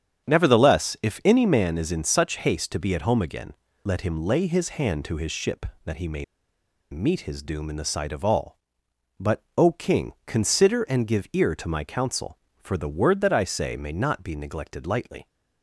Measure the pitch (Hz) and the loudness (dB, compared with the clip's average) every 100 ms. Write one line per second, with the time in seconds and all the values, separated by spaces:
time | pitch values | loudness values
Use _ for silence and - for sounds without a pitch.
0 | _ _ - 160 170 117 139 85 - - | _ _ 2 4 6 8 8 6 0 -2
1 | 107 - 190 247 226 131 90 82 80 85 | -4 2 4 6 6 4 2 0 -2 -2
2 | 80 - 170 - 143 92 - 90 98 85 | 0 0 0 0 -2 -2 -4 -4 -2 0
3 | 80 120 80 58 50 - _ _ 104 90 | 2 0 0 -6 -12 -18 _ _ -4 -2
4 | 92 80 85 143 185 180 170 - 127 76 | -2 -2 0 0 2 -2 -2 -2 -2 -2
5 | 71 80 78 - - - - - - 80 | -4 -6 -4 -4 -6 -6 -10 -10 -10 -6
6 | 87 76 71 _ _ _ _ _ _ 73 | -6 -6 -10 _ _ _ _ _ _ -4
7 | 120 185 - 71 73 76 76 76 76 78 | -2 -2 -4 -10 -8 -6 -6 -6 -6 -6
8 | 76 73 101 101 - _ _ _ _ _ | -6 -4 0 0 -2 _ _ _ _ _
9 | _ _ 98 - _ - 123 - - 135 | _ _ -2 -2 _ 2 2 2 0 0
10 | 60 - - 120 104 - 196 240 - 131 | 0 -12 -4 -2 0 4 4 2 -2 -2
11 | 110 107 - 185 131 78 85 78 73 - | 0 -2 -2 0 0 0 -4 -4 -4 -4
12 | 127 - - - _ _ - 90 78 78 | -4 -4 -8 -14 _ _ -6 -4 -4 2
13 | 135 196 202 139 92 - 71 60 73 80 | 2 4 2 0 0 -4 -4 -4 -6 -4
14 | 139 - 90 76 73 80 71 73 73 117 | -4 -4 -6 -8 -8 -8 -10 -10 -4 -6
15 | - 62 - _ _ _ | -6 -16 -18 _ _ _